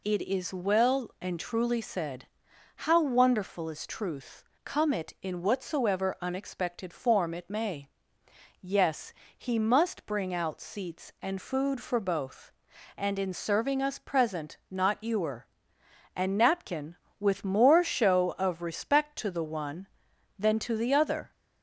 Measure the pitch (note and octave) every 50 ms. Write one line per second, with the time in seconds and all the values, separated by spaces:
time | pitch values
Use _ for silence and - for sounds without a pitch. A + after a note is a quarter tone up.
0 | _ G#3+ G#3 G3 - - G3 F#3 F3+ - - F3+ F3 G3 G#3 A3 A#3 B3+ C4 C4+
1 | A#3+ - _ _ - F#3 F3 E3 - - - A3+ A#3+ A#3+ A#3+ A#3 G#3+ - - F#3+
2 | D#3+ D3 C3 C3+ - _ _ _ _ _ _ - - _ _ - - D#4 E4 E4+
3 | D#4+ C#4 B3 B3 B3+ B3+ B3 A3 F#3+ - - F3 E3 D#3+ D#3 - - - - -
4 | A3 F#3 D3+ C3+ - - - - _ _ _ _ _ - - C#4+ D#4+ D#4 B3 F#3+
5 | A3+ - - _ - F#3+ F3+ F3 E3+ G3 A#3+ C4+ - - - C#4+ B3 G#3 F#3+ F3+
6 | F#3+ F#3+ - _ F3+ F3+ F3 F#3+ - - - - F#3 F3 _ - - F3 - -
7 | - B3 A3+ G3+ F3 E3 E3 F3 - _ G3+ G#3+ A3+ G#3+ E3 C#3 C#3+ _ _ _
8 | _ _ _ _ _ _ _ - - - _ _ - F3+ G3 G3+ F#3 D#3+ D3+ -
9 | - - - - - - _ _ - B3 A#3+ A3+ G#3+ A3 A#3+ C#4+ F4 F4+ - -
10 | _ - G#3 G#3 F#3+ F#3 F3+ F3 E3+ D#3+ - - - - - G#3 F#3+ F3 E3 -
11 | - - _ _ - G3 G3 F#3+ - - C4 C4 C4+ C#4 C#4 B3 - - C4 A#3
12 | G3 F#3+ E3+ D#3 C3+ C3 - - - - _ _ _ _ - - - - - -
13 | - G3+ G3+ G3 G3 F#3+ F3+ - - - G3+ G#3+ A#3 C4+ C#4 C4 C4+ C#4 - -
14 | _ - - C4+ B3 G#3+ F#3+ E3 D3+ D#3 - _ _ _ F#3 F#3+ F#3 G3 G#3 -
15 | G#3 A3+ A3+ G#3 E3+ D3 B2+ A2+ - _ _ _ _ _ _ _ _ _ - -
16 | - _ _ - F#3 F#3+ G3 G3+ A3+ C4+ F4 - - - F3+ D#3 D3 D#3 E3+ _
17 | _ _ _ _ G3+ G3+ F#3+ - - F#3+ F#3+ G#3 A#3 C4+ D#4 F4 E4+ - - -
18 | A#3 G3 F#3 F#3 F3+ F3+ - - F#3+ F#3+ E3+ D#3+ F3 E3+ D#3+ - - _ C#4+ D4
19 | D4 D4 _ - - G3+ E3+ E3+ D#3+ D#3 D#3 D#3 D3 C#3+ C#3+ F3 F#3+ _ _ _
20 | _ _ _ _ _ _ _ - G3 G#3+ G#3+ A3 - - A#3 G#3+ A3+ B3 C4+ C#4+
21 | D#4 B3 D#3+ F#2+ - - _ _ _ _ _ _